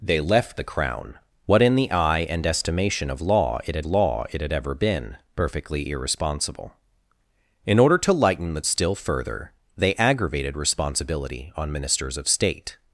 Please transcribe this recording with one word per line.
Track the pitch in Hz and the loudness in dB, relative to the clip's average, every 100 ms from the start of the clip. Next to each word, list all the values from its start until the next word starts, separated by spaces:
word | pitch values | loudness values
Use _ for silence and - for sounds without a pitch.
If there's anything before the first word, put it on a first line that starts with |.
They | - 82 | 0 0
left | 76 110 - - | 4 2 2 -10
the | |
crown, | - - 69 55 - - _ _ | -8 -4 -4 -4 -12 -18 _ _
what | - 104 | 4 6
in | 123 | 6
the | 127 135 | 4 2
eye | 90 80 80 | 2 2 0
and | 85 85 82 | 0 -2 -2
estimation | 82 - 85 101 - 71 | -2 -2 0 0 -2 -6
of | 67 | -4
law | 82 104 67 58 | 2 2 2 -4
it | - | -4
had | 78 | -6
law | 78 98 92 55 58 | 0 2 2 0 -4
it | - | -6
had | 73 | -2
ever | 76 69 | -4 -4
been, | 69 107 85 57 - _ | -2 0 0 -4 -14 _
perfectly | - 80 76 - 76 71 | -4 -4 -4 -6 -6 -4
irresponsible. | 71 67 - 78 73 - 67 - _ _ _ _ _ _ _ _ _ | -6 -4 -2 -2 -2 -6 -8 -14 _ _ _ _ _ _ _ _ _
In | - 107 | 2 6
order | 135 175 | 6 6
to | 202 | 4
lighten | 175 104 90 85 | 4 4 2 -2
the | 76 | -2
still | - - 85 | -2 0 0
further, | 101 - 69 - 52 - _ _ - | 0 -2 -2 -4 -8 -12 _ _ 0
they | 95 98 | 0 4
aggravated | 117 135 87 73 69 71 | 2 2 0 -2 -4 -2
responsibility | 73 - 73 69 71 76 67 62 78 - | -2 0 -2 -2 -4 -4 -4 -10 -10 -6
on | 76 | -4
ministers | 73 69 - 65 71 | -4 -2 -2 -4 -4
of | 67 | -2
state. | - 101 - - - _ | 2 0 0 -12 -16 _